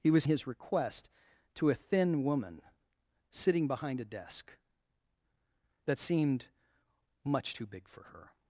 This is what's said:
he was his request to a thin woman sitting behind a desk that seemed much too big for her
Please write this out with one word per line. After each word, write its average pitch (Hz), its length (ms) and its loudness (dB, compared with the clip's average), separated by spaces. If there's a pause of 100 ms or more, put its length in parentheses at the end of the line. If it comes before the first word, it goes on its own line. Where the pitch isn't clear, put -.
he 156 100 6
was 160 160 4
his 147 200 0
request 131 600 -4 (460)
to 151 160 4
a 123 40 2
thin 180 480 2
woman 113 380 -2 (680)
sitting 170 360 2
behind 131 320 -4
a 117 60 -8
desk - 540 -12 (1300)
that 143 120 0
seemed 147 500 0 (760)
much 139 300 -2
too 110 160 -10
big 95 200 -16
for - 180 -20
her - 300 -20 (140)